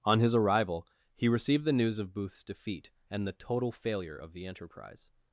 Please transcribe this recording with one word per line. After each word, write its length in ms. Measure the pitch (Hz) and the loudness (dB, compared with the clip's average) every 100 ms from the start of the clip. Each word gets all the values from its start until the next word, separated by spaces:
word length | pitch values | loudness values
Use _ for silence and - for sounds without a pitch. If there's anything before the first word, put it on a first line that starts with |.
On 160 | 104 110 | 4 4
his 140 | 117 | 6
arrival, 540 | 117 104 104 95 85 - _ _ | 4 4 2 2 -4 -8 _ _
he 140 | _ 120 | _ 2
received 380 | 117 - 147 | 2 2 2
the 80 | 151 | 2
news 260 | 131 113 107 | 2 2 0
of 140 | 95 | -6
Booth's 300 | 101 98 - | -6 -8 -8
defeat, 460 | - 98 - 85 - _ _ | -14 -10 -8 -8 -12 _ _
and 180 | 101 98 | -4 -4
the 40 | |
total 400 | - - 123 123 | -6 -4 -2 -2
failure 460 | - 117 104 85 | -4 -4 -4 -6
of 180 | 73 80 | -10 -12
the 140 | 87 92 | -12 -10
enterprise. 640 | 92 85 - 50 - - _ _ | -10 -14 -14 -18 -20 -20 _ _